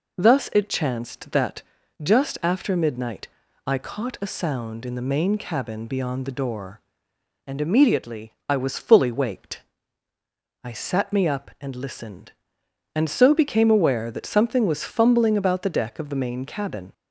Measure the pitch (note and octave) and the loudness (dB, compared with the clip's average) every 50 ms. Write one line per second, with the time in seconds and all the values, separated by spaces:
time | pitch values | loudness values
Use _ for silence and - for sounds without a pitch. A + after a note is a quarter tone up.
0 | _ _ _ - F3 A3 C4 C#4 - - - G#3 G3 _ - - D#3+ C3+ B2 A#2 | _ _ _ 4 6 6 6 6 2 2 0 0 0 _ -4 -2 0 0 0 -2
1 | A#2+ - - _ - C#3+ - C#3+ B2+ G2+ - - _ _ _ _ _ _ _ _ | -4 -8 -12 _ -14 -2 0 0 0 0 -4 -12 _ _ _ _ _ _ _ _
2 | D3+ D#3 G#3 B3+ D4 - - - - F3 F#3 - - - F#3+ F3 E3 D3+ B2+ A#2+ | 0 2 4 2 2 0 -6 -2 -2 -2 -2 -2 -2 -2 0 2 2 0 0 -2
3 | B2+ A#2+ G#2+ - - - _ _ _ _ _ _ _ C3+ C3+ C3 - - - - | -4 -4 -6 -8 -12 -20 _ _ _ _ _ _ _ -2 -2 -2 -4 -8 -8 -6
4 | A3 B3+ - - - F#3+ - - - D#3+ C#3 B2 A#2 A2+ A2 A2+ A2 B2 B2 B2 | -6 -6 -6 -6 -8 -8 -6 -4 -4 -2 -2 -2 -4 -6 -8 -8 -6 -6 -6 -4
5 | B2 C3 C3+ D3 E3+ F#3+ G#3 G#3 - - E3+ C#3+ A#2+ - A2+ A2 A2 A2+ C3+ C3 | -2 0 0 0 2 0 0 -2 -4 -4 -4 -4 -4 -4 -6 -8 -6 -4 -4 -4
6 | B2+ B2+ B2+ C3 C3 C3+ B2 C3+ C3+ B2+ A2+ G#2+ G2 F#2 G#2 - _ _ _ _ | -2 -2 -4 -4 -4 -6 -4 -4 -4 -4 -4 -6 -8 -10 -12 -16 _ _ _ _
7 | _ _ _ _ _ _ _ _ _ - C3+ C#3 D3 D#3+ F#3+ C4 D4 B3 E3 C3 | _ _ _ _ _ _ _ _ _ -10 -6 -4 -2 2 4 6 6 6 4 0
8 | - A#2 A#2 G#2+ A2 A2 _ _ _ - C#3+ C3+ B2+ C3+ - - - - D#3+ D#3+ | -2 -6 -12 -12 -12 -16 _ _ _ -2 -2 0 0 -2 -4 -6 4 6 6 6
9 | C3+ B2 A#2 B2+ C3+ A#2 F#2 - _ _ - - _ _ _ _ _ _ _ _ | 6 2 0 -2 -2 -2 -4 -10 _ _ -14 -14 _ _ _ _ _ _ _ _
10 | _ _ _ _ _ _ _ _ _ _ _ _ - A#2+ A2+ - - - - F3+ | _ _ _ _ _ _ _ _ _ _ _ _ -12 -12 -10 -10 -6 -2 0 0
11 | - - G3+ G3+ F#3+ D#3 C#3+ C3 - - - _ - C#3 B2+ B2 C3 B2+ - - | 0 2 0 2 2 2 0 -2 -6 -12 -16 _ -10 -8 -8 -6 -8 -8 -8 -10
12 | A#2 G#2+ G2 F2 - - _ _ _ _ _ _ _ _ _ _ _ _ _ D#3 | -12 -12 -12 -14 -16 -20 _ _ _ _ _ _ _ _ _ _ _ _ _ -2
13 | D#3+ D3+ - - B3 C#4 D4+ - C#4+ - - A3 A3+ A3 A3 G#3+ F3+ C#3+ B2+ A2+ | -2 -2 4 6 6 6 6 4 2 2 2 2 4 4 4 4 4 2 2 0
14 | A2+ A#2 A2+ - - - - G#3 A#3 A#3 - B3+ A3+ F3+ D3+ - - - - - | -2 -4 -8 -8 -10 0 2 2 2 2 2 0 2 2 0 -2 -4 -6 0 2
15 | A3+ B3 A#3+ A#3+ A3+ A3 G#3+ G#3 F#3 F#3 F3+ F#3 - F#3+ D#3 C#3+ A2 A2+ _ - | 4 4 4 4 4 2 2 2 2 0 0 0 -2 -2 -2 -2 -4 -4 _ -8
16 | D3+ C#3 C#3+ C3+ C3 B2 B2 B2+ C3+ C3 - - G#3 F#3 B2 G2+ F#2 G2+ _ _ | -6 -4 -4 -2 -2 -2 -4 -6 -8 -8 -6 -6 -6 -6 -6 -8 -10 -12 _ _
17 | _ _ | _ _